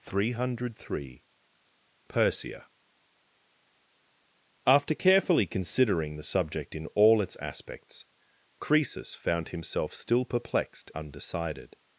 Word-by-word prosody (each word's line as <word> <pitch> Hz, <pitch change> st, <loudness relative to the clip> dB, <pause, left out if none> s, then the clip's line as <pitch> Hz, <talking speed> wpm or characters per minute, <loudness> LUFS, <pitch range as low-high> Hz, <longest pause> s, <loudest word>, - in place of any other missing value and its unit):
Three 100 Hz, +4 st, 0 dB
hundred 125 Hz, -1 st, -3 dB
three 65 Hz, -10 st, -8 dB, 0.8 s
PERSIA -, -, 0 dB, 2.0 s
After 145 Hz, +4 st, +5 dB
carefully 185 Hz, -, +5 dB
considering 90 Hz, -5 st, 0 dB
the 75 Hz, -, -9 dB
subject 80 Hz, 0 st, -2 dB
in 80 Hz, +1 st, -6 dB
all 110 Hz, +1 st, +7 dB
its 95 Hz, -, -6 dB
aspects, -, -, -9 dB, 0.5 s
Croesus 155 Hz, -2 st, +1 dB
found 85 Hz, -1 st, -2 dB
himself 85 Hz, -2 st, -3 dB
still 120 Hz, +2 st, +1 dB
perplexed 120 Hz, -1 st, -3 dB
undecided. 75 Hz, 0 st, -6 dB
100 Hz, 95 wpm, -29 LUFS, 80-125 Hz, 2.0 s, all